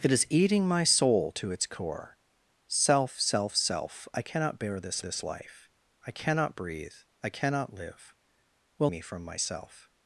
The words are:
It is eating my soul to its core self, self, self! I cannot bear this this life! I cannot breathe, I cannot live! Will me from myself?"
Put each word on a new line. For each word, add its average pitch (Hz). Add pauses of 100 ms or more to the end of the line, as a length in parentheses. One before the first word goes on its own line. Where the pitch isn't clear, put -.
It 139
is 131
eating 190
my 175
soul 120
to 101
its -
core - (480)
self, -
self, 104
self! -
I -
cannot 156
bear 101
this 90
this 90
life! - (360)
I 127
cannot -
breathe, 80 (300)
I 110
cannot 139
live! 87 (600)
Will 147
me 85
from 87
myself?" - (160)